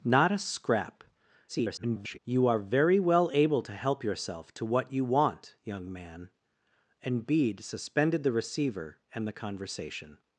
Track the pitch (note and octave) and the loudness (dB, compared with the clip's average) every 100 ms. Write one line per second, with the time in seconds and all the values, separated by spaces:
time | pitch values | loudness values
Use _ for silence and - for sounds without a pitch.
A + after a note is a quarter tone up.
0 | A#2+ C3 E3+ G3 - - - A2 F2+ _ | 4 4 4 2 -4 -6 0 0 0 _
1 | - _ _ _ _ - A2 - A#2 G#2+ | -20 _ _ _ _ -4 -4 -4 -4 -4
2 | G2+ - - B2+ B2 A2+ G2 B2+ D#3+ G3 | -6 -12 -2 2 4 2 2 2 4 4
3 | F3 E3+ F3 C#3+ D3+ D3+ D3+ G2+ C3+ C3+ | 4 4 4 4 4 2 -2 -4 -2 -2
4 | A2 F#2 - E2 - - A2+ B2 B2+ C3+ | -2 -4 -6 -8 -12 -8 0 0 0 -2
5 | B2+ C3 D3 F#2 - _ - G2+ F2+ F#2 | 2 4 2 0 -18 _ -10 -8 -8 -10
6 | F2+ F2 F2 _ _ _ _ _ _ _ | -12 -14 -16 _ _ _ _ _ _ _
7 | C3 B2 A2 D#3 B2+ G2 - A2 - - | -4 -2 0 2 2 -2 -10 -10 -2 2
8 | D#3 D#3+ C#3 A2+ - - C#3 F#2+ D#2 - | 2 2 2 0 -2 -2 -2 -2 -10 -14
9 | _ A#2 G#2+ - A2 F#2+ F#2+ - D#2 - | _ -6 -6 -6 -8 -8 -8 -8 -8 -10
10 | D2+ D2 _ | -14 -20 _